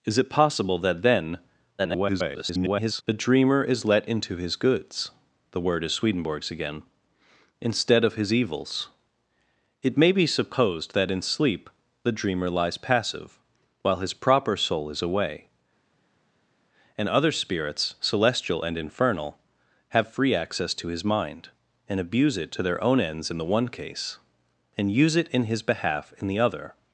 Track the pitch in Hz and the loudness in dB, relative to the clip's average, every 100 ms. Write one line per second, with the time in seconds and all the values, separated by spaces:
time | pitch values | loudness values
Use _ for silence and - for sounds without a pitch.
0 | - 107 - - 151 - 95 90 92 85 | 0 0 2 4 4 2 -2 0 0 2
1 | 120 113 80 85 _ _ _ - 92 90 | 4 2 0 -8 _ _ _ -4 -2 0
2 | 98 95 82 71 - 87 92 101 110 - | 0 0 -2 -4 -4 -2 0 0 -2 -4
3 | - 107 - 131 131 139 127 123 104 104 | -4 -2 4 4 6 2 2 0 4 2
4 | 107 113 - 87 87 - 127 110 - - | 2 -4 -4 -6 -6 0 2 2 -4 -10
5 | - _ _ _ _ 92 90 85 80 - | -10 _ _ _ _ -2 0 0 -2 0
6 | 113 92 80 76 - 80 76 76 - _ | 0 0 -4 -6 -8 -8 -8 -8 -14 _
7 | _ _ _ _ _ _ 117 107 - 117 | _ _ _ _ _ _ -4 -2 4 4
8 | 110 110 101 117 107 73 - - - _ | 4 0 0 0 0 -4 -6 -10 -10 _
9 | _ _ _ _ _ _ _ _ 131 127 | _ _ _ _ _ _ _ _ -2 4
10 | 165 190 160 - 113 - 113 82 - 101 | 6 6 2 0 -2 2 2 0 -2 0
11 | 95 95 - - 151 98 - _ _ _ | 0 -2 -4 0 0 0 -10 _ _ _
12 | 120 107 104 90 90 87 85 - - 123 | -4 0 -2 0 0 0 0 -2 0 0
13 | 107 - - _ _ _ _ _ 95 90 | 0 -10 -14 _ _ _ _ _ 0 0
14 | 92 - 131 135 135 98 - 82 76 73 | -4 -2 4 4 4 -2 -2 -2 -4 -4
15 | 85 98 85 76 _ _ _ _ _ _ | -2 0 -2 -6 _ _ _ _ _ _
16 | _ _ _ _ _ _ _ _ _ - | _ _ _ _ _ _ _ _ _ -6
17 | 101 117 156 - - 87 73 - - - | 0 2 2 -2 -4 -4 -4 -4 -6 -4
18 | - 104 113 127 - 82 82 82 78 - | -2 4 2 2 -4 -4 -2 -4 -8 0
19 | 127 90 73 - _ _ _ _ _ 113 | 0 0 -6 -12 _ _ _ _ _ 0
20 | 107 - 135 92 82 - 87 - 85 85 | 0 0 2 2 -2 -4 -4 -4 -6 -4
21 | 104 107 78 78 - _ _ _ - 98 | -2 -2 -2 -10 -18 _ _ _ -6 -4
22 | 87 117 147 104 78 - 90 85 107 131 | -2 2 2 0 -6 -4 -2 0 2 2
23 | 85 80 78 82 82 107 120 - 73 - | 0 -4 -6 -4 0 0 0 -6 -12 -10
24 | - - _ _ _ _ _ - 101 110 | -12 -12 _ _ _ _ _ -4 0 2
25 | 160 160 160 123 110 113 - 113 87 76 | 4 2 0 -2 0 -2 0 0 0 -2
26 | - - 98 101 117 80 73 - _ | -6 -8 -4 0 0 0 -12 -18 _